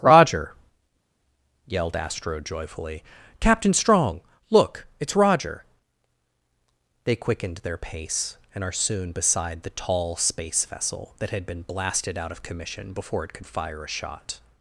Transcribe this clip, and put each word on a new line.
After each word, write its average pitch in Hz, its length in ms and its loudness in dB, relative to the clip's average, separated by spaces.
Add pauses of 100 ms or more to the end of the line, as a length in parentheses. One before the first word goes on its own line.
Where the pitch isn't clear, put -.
"Roger!" 139 540 8 (1120)
yelled 85 300 -2
Astro 80 440 -4
joyfully. 80 640 -8 (380)
"Captain 220 320 6
Strong, 147 480 4 (280)
look! - 380 4 (120)
It's - 160 -6
Roger!" 202 500 2 (1400)
They 120 100 2
quickened 101 440 -4
their 85 180 -6
pace - 640 -8 (160)
and 98 100 -6
are 92 80 -4
soon 92 400 -4
beside 85 520 -2
the - 60 -8
tall 87 460 -2
space - 500 -4
vessel - 540 -8
that 107 100 -4
had 95 160 -6
been 85 160 -10
blasted 92 560 -4
out 82 140 -6
of - 100 -12
commission 98 500 -10
before 95 320 -6
it - 100 -12
could - 140 -16
fire 80 360 -8
a 76 40 -12
shot. - 540 -10 (180)